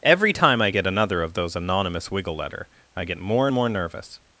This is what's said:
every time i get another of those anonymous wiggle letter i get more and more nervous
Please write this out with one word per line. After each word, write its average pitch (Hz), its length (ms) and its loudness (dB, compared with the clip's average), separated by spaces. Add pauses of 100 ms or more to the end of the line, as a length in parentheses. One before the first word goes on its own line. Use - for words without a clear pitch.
every 190 300 4
time 127 300 4
i 101 80 2
get 95 180 0
another 95 360 2
of 82 100 -4
those 87 240 -4
anonymous 90 520 -2
wiggle 92 280 -6
letter - 320 -10 (260)
i 90 80 -8
get 85 160 -6
more 113 300 0
and 131 80 0
more 120 160 0
nervous - 500 -6 (200)